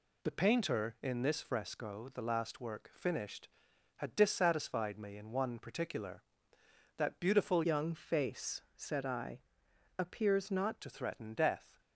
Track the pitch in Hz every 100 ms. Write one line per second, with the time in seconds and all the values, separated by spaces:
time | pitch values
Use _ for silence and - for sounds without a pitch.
0 | _ _ 156 - 196 247 - 117 110 -
1 | 135 123 127 151 - 117 101 - 110 101
2 | 127 - 113 113 113 - 123 107 - -
3 | 180 151 104 - - _ _ _ _ -
4 | 135 - 208 - 175 160 - 120 107 104
5 | 104 101 107 123 127 120 117 - - 127
6 | 98 92 _ _ _ _ _ _ _ -
7 | 151 - 175 202 - 175 160 151 160 160
8 | - 156 131 - - - _ _ - 147
9 | 139 120 123 123 _ _ _ _ _ -
10 | 175 - 208 196 196 185 202 - 127 -
11 | 117 - 110 110 156 92 - _ _